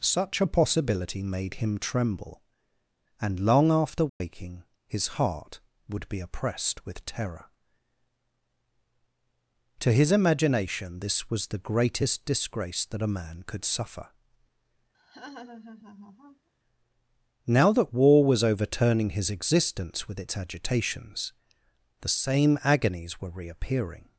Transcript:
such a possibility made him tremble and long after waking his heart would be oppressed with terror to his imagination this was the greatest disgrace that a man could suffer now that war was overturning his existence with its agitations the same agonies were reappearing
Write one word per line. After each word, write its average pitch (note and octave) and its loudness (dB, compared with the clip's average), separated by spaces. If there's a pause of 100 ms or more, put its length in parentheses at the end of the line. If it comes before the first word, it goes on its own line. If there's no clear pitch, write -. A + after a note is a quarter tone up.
such - -2
a F#3+ 4
possibility A2+ 0
made F#2+ -4
him G#2+ -2
tremble A2 -2 (800)
and G2 -2
long C3 6
after D#3+ 0
waking F2+ -8 (240)
his - -4 (120)
heart F2+ -2 (280)
would G2+ -8
be G2+ -6
oppressed - -6
with - -12
terror F#2 -8 (2250)
to B2 4
his D3 6
imagination C3+ 2
this - -6
was A2 -2
the - -8
greatest A#2+ 0
disgrace G#2 -4
that G#2+ -8
a G#2+ -2
man E2+ -10
could - -8
suffer - -6 (3250)
now C3+ 6
that G#3+ 2
war C#3+ 8
was B2+ 4
overturning A2 2
his G2 -4
existence - -2
with G2+ -10
its F#2 -8
agitations - -4 (680)
the - -4
same C#3+ 4
agonies F#2 0
were F#2 -6
reappearing F2 -6 (100)